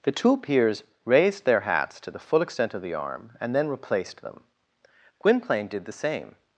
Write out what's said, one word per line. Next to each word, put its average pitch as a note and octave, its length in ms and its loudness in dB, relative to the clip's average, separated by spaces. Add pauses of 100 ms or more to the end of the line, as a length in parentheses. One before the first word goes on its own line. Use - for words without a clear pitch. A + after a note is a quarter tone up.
The - 80 2
two B3+ 260 2
peers B2 460 0 (220)
raised E3 400 4
their A#2 140 4
hats F2 420 -2
to F#2 100 -12
the - 120 -16
full D#3+ 180 2
extent B2 320 -4
of G2 80 -8
the F2+ 120 -6
arm, D2 460 -8
and A#2+ 160 -4
then D3+ 140 0
replaced A#2 520 -6
them. - 220 -14 (760)
Gwynplaine F#3 480 2
did G2 180 -6
the G#2+ 80 -12
same. A2 460 -6 (200)